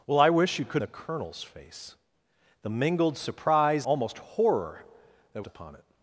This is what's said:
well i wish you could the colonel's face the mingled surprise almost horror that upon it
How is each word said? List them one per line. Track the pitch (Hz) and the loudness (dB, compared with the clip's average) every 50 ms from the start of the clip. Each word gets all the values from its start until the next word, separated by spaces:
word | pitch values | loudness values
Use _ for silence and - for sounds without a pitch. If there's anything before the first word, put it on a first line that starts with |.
| _ | _
well | - 143 143 | 0 4 6
i | 143 160 | 6 6
wish | 170 165 175 185 - - | 6 4 2 2 0 -6
you | 139 | -6
could | - - 151 | -2 -2 -4
the | 107 | -4
colonel's | - - - - - 160 156 101 82 - - - | -4 -8 -16 -10 -8 -8 -6 -8 -10 -10 -14 -18
face | - _ - 69 82 - - - - - _ _ _ _ _ _ _ _ _ _ _ _ _ - | -18 _ -20 -20 -18 -20 -18 -18 -20 -20 _ _ _ _ _ _ _ _ _ _ _ _ _ -8
the | 107 | -6
mingled | 110 117 135 160 180 170 170 160 139 | -2 0 0 0 2 2 2 0 0
surprise | - - - - - - 160 156 151 151 147 151 147 | -2 -8 -10 -10 -4 0 2 4 4 4 4 2 0
almost | 135 - 147 139 117 107 - - | 0 0 0 0 0 -4 -6 -12
horror | - - - - 226 226 160 107 87 78 78 - - - - - _ _ _ _ _ _ _ | -18 -10 -2 2 2 2 2 2 -2 -6 -10 -16 -20 -20 -20 -20 _ _ _ _ _ _ _
that | 107 101 | -12 -12
upon | 98 _ - 85 78 71 | -12 _ -16 -18 -18 -18
it | 69 _ _ _ _ | -20 _ _ _ _